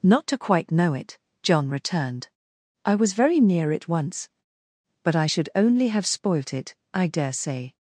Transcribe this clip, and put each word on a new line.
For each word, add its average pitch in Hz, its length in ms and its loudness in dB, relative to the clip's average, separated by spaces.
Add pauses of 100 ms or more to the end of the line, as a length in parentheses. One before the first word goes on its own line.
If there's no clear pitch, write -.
"Not 220 240 4
to 269 100 -4
quite 180 340 0
know 165 220 2
it," - 240 -8 (260)
John 151 260 2
returned. 135 600 -4 (540)
"I 202 120 2
was 208 180 0
very 285 260 2
near 175 320 4
it - 160 -4
once. 165 420 -4 (760)
But 160 120 0
I 156 120 2
should 151 300 -2
only 240 340 2
have 208 180 -2
spoilt 165 460 -4
it, 131 220 -8 (180)
I 185 140 0
dare 143 260 -4
say." 127 400 -8 (140)